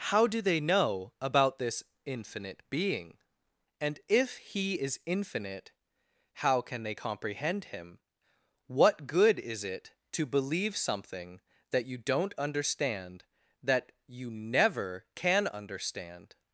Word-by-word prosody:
How 215 +3 +6
do 230 -1 0
they 190 -6 +3
know 150 - +2
about 135 0 +4
this 120 -3 -2 0.2
infinite 105 -7 -8
being? 140 - -2 0.6
And 150 0 -2
if 245 +4 +4
He 195 -2 -3
is 135 -1 -2
infinite, 165 - -4 0.6
how 130 -2 +3
can 120 -1 -7
they 110 -1 -4
comprehend 110 - -3
Him? 85 0 -12 0.7
What 135 +3 +5
good 200 - +6
is 110 -3 -6
it 95 -2 -7 0.2
to 155 - 0
believe 155 - 0
something 90 -2 -4 0.3
that 125 - +1
you 130 -1 -7
don't 135 - 0
understand 140 -10 -2 0.4
that 130 -1 +2 0.2
you 125 -1 -10
never 110 - +1
can 185 +4 +4
understand? 95 -4 -8
130 Hz, 125 wpm, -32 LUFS, -, 0.7 s, How